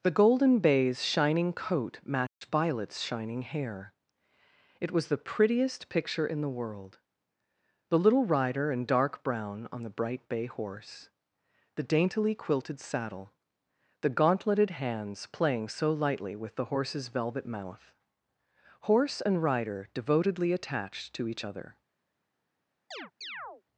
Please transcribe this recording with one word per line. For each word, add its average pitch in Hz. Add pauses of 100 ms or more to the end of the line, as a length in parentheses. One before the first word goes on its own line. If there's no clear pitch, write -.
The 180
golden 254
bay's 135
shining 170
coat -
matched 131
Violet's 151
shining 117
hair. 110 (840)
It -
was 165
the -
prettiest 240
picture -
in 151
the 147
world, 107 (920)
the 165
little 226
rider 139
in 123
dark 131
brown 110
on 120
the 113
bright 117
bay 117
horse, 104 (680)
the 151
daintily 185
quilted 147
saddle, 104 (720)
the 151
gauntleted 202
hands 113
playing 120
so 156
lightly 139
with 110
the -
horse's 139
velvet 120
mouth 101 (920)
horse 247
and 185
rider 110
devotedly 175
attached 127
to 120
each 113
other. 101 (2000)